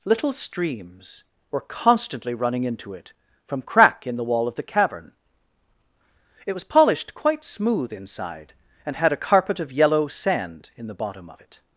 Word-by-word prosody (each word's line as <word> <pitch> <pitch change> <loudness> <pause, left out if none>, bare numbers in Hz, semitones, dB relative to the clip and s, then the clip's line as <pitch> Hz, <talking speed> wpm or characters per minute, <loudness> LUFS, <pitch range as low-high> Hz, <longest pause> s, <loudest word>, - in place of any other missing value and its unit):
Little 270 +6 0
streams 110 - -3 0.3
were - - -4
constantly 225 - +1
running 120 +1 -3
into 115 -5 -7
it 90 -3 -17 0.3
from 140 -2 -6
crack 220 - +5
in 120 -1 -5
the 120 - -4
wall 115 0 -1
of 120 - -7
the - - -7
cavern. 205 -2 -1 1.3
It 195 - -4
was 185 -2 -4
polished 315 0 +3
quite 305 0 -1
smooth 215 - -1
inside, 85 -5 -6 0.3
and - - -6
had 160 -1 +2
a 145 - -2
carpet 195 -1 +2
of 150 -5 -7
yellow 155 +1 +3
sand 90 - +2
in 115 - -13
the 105 - -11
bottom 95 -3 -9
of 75 - -21
it. - - -16
130 Hz, 170 wpm, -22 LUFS, -, 1.3 s, crack